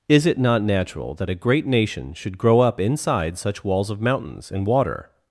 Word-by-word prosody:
Is 150 0 +6
it 170 - +3
not 120 -3 +3
natural 100 -8 -2
that 95 +4 -6
a 90 - -2
great 125 - +1
nation 110 - -1
should 95 +1 -10
grow 115 +3 +5
up 120 -2 +3
inside 90 - -1
such 100 +2 -5
walls 100 0 -1
of 105 -1 -7
mountains 130 +3 -3
and 95 0 -4
water? 125 +4 0
110 Hz, 205 wpm, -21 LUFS, 95-125 Hz, -, Is